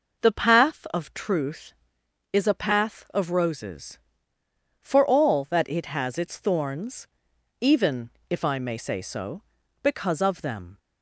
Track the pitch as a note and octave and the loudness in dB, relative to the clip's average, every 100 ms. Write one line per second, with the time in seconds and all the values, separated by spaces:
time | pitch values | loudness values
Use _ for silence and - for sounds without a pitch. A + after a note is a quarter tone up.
0 | _ _ A3+ - A3+ A#3 C#4+ - - F3 | _ _ 0 2 4 6 6 0 -6 -6
1 | D3+ - - F3+ C#3 D#3+ - _ _ _ | -6 -12 -2 -2 -2 -8 -18 _ _ _
2 | _ _ _ G3+ G#3 F#3+ F#3 G#3 G#3+ - | _ _ _ 0 2 0 0 0 0 -6
3 | - - F3 F3+ E3+ D3+ G#2 D#2 - - | -4 -4 0 0 0 -2 -8 -12 -16 -20
4 | _ _ _ _ _ _ _ _ - C#4 | _ _ _ _ _ _ _ _ 2 4
5 | - C4+ D4+ D3 C3+ E3+ - E3+ - D3 | 6 4 4 2 0 0 0 -4 -4 -4
6 | B2+ D3 F3 - G#3+ F3 C#3 C#3 A3+ - | -4 -4 -6 -4 -2 0 -2 -4 -8 -12
7 | - _ _ _ _ _ B3+ D4 F3+ B2+ | -20 _ _ _ _ _ 2 4 2 -2
8 | A#2 _ _ F3 D#3 C3+ B2 A2+ - G2+ | -10 _ _ -2 0 0 -4 -6 -4 -6
9 | - A2 G2 F3 _ _ _ _ C#4+ - | -6 -8 -6 -10 _ _ _ _ -4 -2
10 | F#3+ D3+ G3 F#3 D3 G#2+ F2+ G2+ _ _ | -4 0 -2 -2 -8 -8 -12 -20 _ _